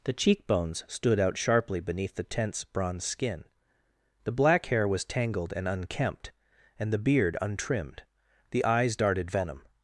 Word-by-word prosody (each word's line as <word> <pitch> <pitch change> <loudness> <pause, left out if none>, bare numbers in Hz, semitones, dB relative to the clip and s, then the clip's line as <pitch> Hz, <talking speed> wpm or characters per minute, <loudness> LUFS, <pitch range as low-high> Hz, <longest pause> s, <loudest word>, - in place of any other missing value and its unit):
The 130 - -1
cheekbones 90 - +2
stood 115 -4 +2
out 95 -2 +2
sharply 115 -6 +2
beneath 90 +3 -5
the - - -4
tense 110 -3 -3
bronze 90 -2 -4
skin. - - -3 0.8
The - - -3
black 155 +8 +5
hair 110 -4 +2
was 95 -2 0
tangled 110 -8 -2
and 95 -1 -4
unkempt 90 -1 -3 0.5
and 105 0 -2
the 110 - +2
beard 130 -5 +3
untrimmed, 105 -1 -3 0.5
the - - 0
eyes 115 0 +3
darted 95 -5 +1
venom. 80 -9 -3
100 Hz, 155 wpm, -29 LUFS, 90-115 Hz, 0.8 s, black